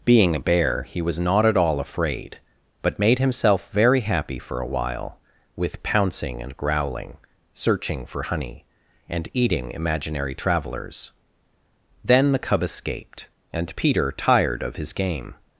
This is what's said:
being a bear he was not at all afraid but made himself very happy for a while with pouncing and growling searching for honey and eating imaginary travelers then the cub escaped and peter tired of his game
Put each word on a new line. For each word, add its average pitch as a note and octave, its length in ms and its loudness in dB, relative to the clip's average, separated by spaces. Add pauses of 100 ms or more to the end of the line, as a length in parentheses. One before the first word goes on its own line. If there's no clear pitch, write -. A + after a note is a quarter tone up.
being G#2 320 6
a C#2+ 40 -2
bear C2+ 460 2
he - 180 -6
was E2 180 0
not F#2+ 260 2
at G#2 120 4
all D#2+ 220 2
afraid C#2 600 -4 (420)
but - 180 -2
made A#2 200 4
himself A#2+ 520 2
very A#2+ 300 4
happy D#2 380 -2
for B1 200 -6
a B1 80 -4
while A#1+ 520 -4 (360)
with - 280 -4
pouncing D#2 580 0
and B1+ 140 -10
growling C#2+ 640 -2 (340)
searching F2 540 0
for C#2 180 -6
honey C2+ 420 -6 (440)
and E2 260 -4
eating F2 380 0
imaginary D2+ 600 -2
travelers B1 760 -4 (920)
then C3 280 4
the C3+ 60 2
cub F2+ 240 0
escaped - 640 -6 (240)
and E2+ 240 -4
peter F2+ 360 2
tired D2+ 500 2
of B1+ 140 -6
his D2+ 160 -4
game D#2 420 -4 (260)